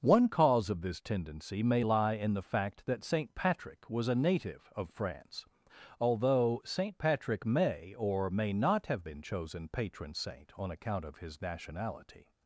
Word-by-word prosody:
One 235 Hz, +3 st, +8 dB
cause 125 Hz, -, +6 dB
of 90 Hz, -5 st, -2 dB
this 90 Hz, -3 st, -4 dB
tendency 90 Hz, 0 st, -5 dB
may 120 Hz, +1 st, +4 dB
lie 110 Hz, -1 st, +4 dB
in 105 Hz, -1 st, 0 dB
the 95 Hz, -3 st, -3 dB
fact 100 Hz, 0 st, -2 dB
that 125 Hz, -5 st, -2 dB
Saint 160 Hz, +2 st, -1 dB
Patrick 185 Hz, -3 st, -2 dB
was 115 Hz, +1 st, -1 dB
a 125 Hz, -, +3 dB
native 130 Hz, -, +1 dB
of -, -, -5 dB
France; -, -, -6 dB, 0.5 s
although 120 Hz, +1 st, +4 dB
Saint 190 Hz, +1 st, -3 dB
Patrick 150 Hz, -8 st, 0 dB
may 100 Hz, -5 st, +1 dB
or 95 Hz, -4 st, 0 dB
may 105 Hz, +1 st, 0 dB
not 165 Hz, -, +3 dB
have 125 Hz, -12 st, -2 dB
been 75 Hz, -2 st, -11 dB
chosen 80 Hz, -2 st, -6 dB
patron -, -, -6 dB
saint -, -, -7 dB
on 95 Hz, -2 st, -5 dB
account 95 Hz, +1 st, -4 dB
of 75 Hz, -1 st, -12 dB
his 80 Hz, -3 st, -12 dB
nationality. 85 Hz, -3 st, -8 dB
110 Hz, 170 wpm, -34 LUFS, 95-125 Hz, 0.5 s, One